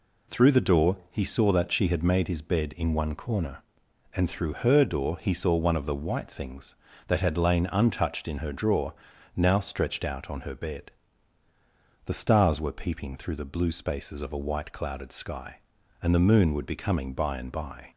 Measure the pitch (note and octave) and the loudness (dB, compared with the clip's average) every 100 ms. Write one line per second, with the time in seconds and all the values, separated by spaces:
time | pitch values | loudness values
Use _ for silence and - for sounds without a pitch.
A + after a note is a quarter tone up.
0 | _ _ _ - C3 B2+ F#2 E2+ E2 F#2 | _ _ _ 6 6 6 4 6 6 0
1 | - - F#2+ - G#2 F2+ F2 - F#2+ E2+ | -6 -4 -2 2 4 4 2 0 0 2
2 | E2+ F#2 F2+ D#2+ - E2+ D2+ C#2 E2 D#2 | 2 2 0 -4 -2 -2 -2 -2 0 0
3 | D#2 C#2+ - G#2+ D2+ C2+ _ _ _ _ | -2 -4 -4 -2 -4 -8 _ _ _ _
4 | _ - F2 - D#2+ D2 A#2+ C#3+ A#2 D2 | _ -2 -2 0 -4 0 2 4 2 0
5 | C#2 E2+ - F2 F#2 E2 E2+ D#2+ C#2 C#2+ | -2 -2 -2 0 0 2 2 0 -2 -4
6 | D#2+ A#2+ - - C2+ C2+ - - _ - | -4 -6 -8 -10 -10 -10 -16 -20 _ -20
7 | - F2 F2 D#2+ E2+ F2 F2 F#2 A#2 - | -2 0 2 2 2 2 2 2 2 2
8 | E2 - - D2 D2+ C#2 G#2+ F#2 C#2+ - | -2 -2 -8 -6 -6 -2 0 0 -2 -10
9 | - - - - F2+ G2 - - D2+ - | -20 -20 -10 2 4 4 0 -2 -2 -2
10 | D#2+ C2+ - C#2+ C#2+ B1+ D#2 C#2+ - _ | -6 -6 -8 -8 -8 -8 -8 -8 -12 _
11 | _ _ _ _ _ _ _ _ _ _ | _ _ _ _ _ _ _ _ _ _
12 | - F2+ - A2 F#2 D2+ D2+ - F2 E2 | -6 -4 4 6 6 2 -4 -4 -6 -6
13 | C#2 C#2 - D2 C#2 E2+ F2 - - C#2+ | -8 -8 -6 -6 -6 -2 -2 0 -4 -6
14 | - D2 C#2+ C#2+ C#2+ D2+ D2 - D2 C2+ | -8 -8 -6 -6 -4 -4 -6 -8 -6 -6
15 | C2+ - - C#2 - - _ _ _ _ | -8 -6 -6 -8 -10 -20 _ _ _ _
16 | F2 F2 F2+ A2 E2+ D2 C2 D#2+ - E2+ | 2 4 6 6 4 2 -4 -6 -2 -2
17 | C2+ C2 D2+ C2+ B1+ D#2 C#2 - - | -2 -4 -4 -4 -8 -8 -8 -12 -18